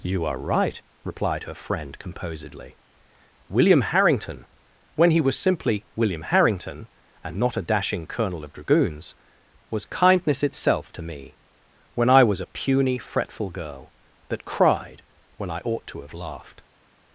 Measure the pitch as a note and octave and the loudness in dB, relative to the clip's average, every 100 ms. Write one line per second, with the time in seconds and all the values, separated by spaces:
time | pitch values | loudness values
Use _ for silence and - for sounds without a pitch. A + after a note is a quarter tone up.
0 | F2 F#2 D#2 C2 D2 C#3 F#3+ - _ _ | -2 -2 -2 -4 -2 0 0 -6 _ _
1 | F#2+ - F#2 D#2 - D#2 - F2+ D2 - | -12 -4 -2 -2 -6 -12 -4 -4 -4 -10
2 | F#2 - F2 D#2+ C#2 C2 B1+ _ _ _ | -12 -8 -8 -8 -10 -14 -16 _ _ _
3 | _ _ _ _ _ G2+ F#3 D#3+ G#2 E3 | _ _ _ _ _ 2 6 4 4 2
4 | G3 B2+ - C2+ - _ _ _ _ - | 2 2 -4 -12 -14 _ _ _ _ 2
5 | E3+ E3 C3+ - F#3 F3+ B2 G#2+ _ - | 4 6 2 2 0 0 0 -2 _ -2
6 | A2 E2 - F#3 D3+ F#2+ - D2+ - _ | 0 0 0 4 4 0 -6 -10 -14 _
7 | _ _ D#2+ E2 B2 A2 F2+ G#2+ - F#2 | _ _ -8 -2 0 -2 0 0 0 -6
8 | D#2+ - G#2 F2 D2 - D2+ E3 G#2 D2+ | -6 -2 -2 -2 -8 -12 2 2 2 -4
9 | - - _ _ _ _ _ A2 - - | -14 -18 _ _ _ _ _ -8 -6 4
10 | F#3 F#3 E3+ C#3 C#3+ - - F2+ - - | 4 6 2 0 0 2 2 0 -2 -10
11 | E2 D2 C2+ _ _ _ _ _ _ - | -8 -8 -12 _ _ _ _ _ _ 0
12 | A#2+ C3+ A#2 F#2 F2+ - - C3+ C3 B2 | 6 8 6 2 -4 -6 -2 0 0 -2
13 | - B2+ - - G2 F2+ D#2 C#2 - _ | -4 -4 -4 -6 -6 -6 -10 -12 -18 _
14 | _ _ _ A2 - - F3 G#2+ - - | _ _ _ -8 -8 2 4 4 -4 -18
15 | _ _ _ - F#2+ E2+ B2 A2+ - D#2 | _ _ _ -10 -6 -4 -4 -6 -6 -12
16 | C#2+ E2+ E2+ C#2+ - - _ _ _ _ | -12 -10 -8 -10 -14 -20 _ _ _ _
17 | _ | _